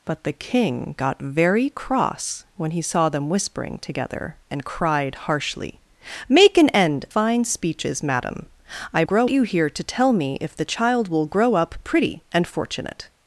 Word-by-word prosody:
But 160 -1 -6
the 150 - -3
King 205 - -2
got 135 0 -3
very 175 - +2
cross 265 -1 -3
when 160 -2 -5
he 170 0 -3
saw 160 0 +1
them 150 -1 -4
whispering 195 +3 -3
together, - - -8
and - - -7
cried 150 -5 -1
harshly: 150 -3 -4 0.5
'Make 370 +9 +8
an 310 -5 +8
end 160 - +2
fine 230 +2 +1
speeches, 170 -9 -3
madam. 130 -4 -3 0.4
I 160 - +3
grow 220 +9 +2
you 275 -1 +3
here 175 -9 +1
to 175 - -7
tell 255 +1 +2
me 140 - -1
if 155 0 -8
the 160 - -3
child 235 +3 0
will 160 -2 0
grow 220 +9 +2
up 165 -3 0
pretty 315 - 0
and 170 0 +2
fortunate. - - -7
170 Hz, 165 wpm, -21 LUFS, 155-235 Hz, 0.5 s, Make